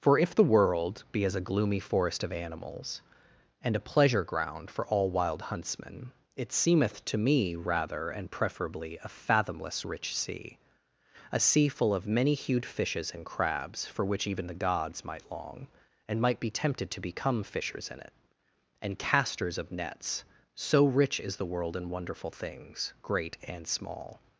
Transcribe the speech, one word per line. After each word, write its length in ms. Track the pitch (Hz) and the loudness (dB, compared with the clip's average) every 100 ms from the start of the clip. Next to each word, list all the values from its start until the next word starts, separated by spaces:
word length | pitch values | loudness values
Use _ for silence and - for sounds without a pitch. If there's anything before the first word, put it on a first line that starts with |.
For 160 | 139 147 | 6 6
if 160 | 175 | 6
the 100 | - | 6
world 600 | 165 110 95 85 85 - - | 8 8 8 4 0 -4 -4
be 120 | 110 | 0
as 100 | 98 | 2
a 60 | 95 | 0
gloomy 380 | 90 98 104 101 | 0 2 2 0
forest 440 | - 101 87 - | 2 2 2 0
of 80 | 87 | -4
animals, 680 | 87 85 82 - - - - _ _ _ _ _ _ | -4 -6 -8 -10 -10 -10 -12 _ _ _ _ _ _
and 120 | 123 | -2
a 100 | 104 | -2
pleasure 380 | - - 143 113 | 2 4 6 4
ground 480 | 85 82 80 80 80 | 0 -2 -2 -6 -8
for 160 | - - | -6 0
all 240 | 104 95 | 2 2
wild 320 | 90 87 80 | 2 0 -2
huntsmen, 680 | - 87 - - - - 127 _ _ | -4 -6 -6 -10 -10 -12 -14 _ _
it 160 | - 120 | -8 -4
seemeth 540 | - 165 170 113 - | 0 4 4 4 -2
to 140 | - 113 | -4 0
me 360 | 117 147 92 | 2 4 2
rather 540 | 85 87 85 78 76 82 | -2 0 0 0 -4 -6
and 220 | 104 92 | -6 -8
preferably 680 | - 104 - 82 80 80 82 | -2 -2 0 -6 -4 -8 -8
a 60 | - | -12
fathomless, 760 | - - 110 101 82 82 - | -8 4 4 4 -4 -6 -6
rich 320 | 87 80 - - | -6 -6 -6 -6
sea; 420 | - 90 - - _ _ _ _ _ - - | -6 -8 -10 -18 _ _ _ _ _ -20 -4
A 80 | 117 | 0
sea 280 | - - 147 | 4 4 4
full 240 | - 113 | 4 2
of 140 | 98 104 | 2 2
many 280 | 110 135 | 2 4
hued 300 | 147 - 123 | 2 2 0
fishes 460 | - - 95 - 80 | 0 -2 -2 -2 -6
and 160 | 85 80 | -8 -8
crabs, 600 | - 85 76 76 - - | -2 0 0 -6 -10 -8
for 180 | - | -2
which 240 | 98 98 104 | -2 0 -2
even 200 | 95 90 | -4 -6
the 140 | 87 | -2
Gods 440 | 92 87 80 80 78 | 0 0 -2 -6 -10
might 260 | 80 - | -12 -10
long, 360 | 85 73 - 135 _ _ _ - | -10 -10 -12 -16 _ _ _ -4
and 100 | 110 | 0
might 220 | 123 123 | 2 0
be 80 | 113 | -4
tempted 420 | - 151 131 92 | -2 -2 -2 -6
to 80 | - | -6
become 420 | 92 - 135 120 | -8 -2 0 0
fishers 480 | 98 - - - - | -2 -4 -6 -8 -12
in 120 | 64 | -12
it, 100 | - _ _ _ _ _ _ _ | -16 _ _ _ _ _ _ _
and 180 | 101 98 | -6 -6
casters 580 | - 143 131 - 90 87 | 2 2 2 -4 -4 -4
of 140 | 82 | -6
nets, 540 | 90 82 - - - - _ _ - | -6 -6 -6 -8 -8 -10 _ _ -12
so 300 | - 143 143 | 4 6 8
rich 360 | 127 139 - | 6 4 2
is 160 | - - | -4 -4
the 100 | 90 | -4
world 300 | 87 85 87 | -2 -2 -2
in 120 | 87 | -4
wonderful 420 | 90 87 82 - | -4 -6 -6 -8
things, 600 | - 87 - - - - - | -6 -8 -8 -14 -8 -8 -8
great 360 | - 98 80 - - | -2 -2 -2 -10 -12
and 180 | 87 82 | -10 -6
small! 540 | - 90 85 - - _ | -6 -6 -8 -10 -16 _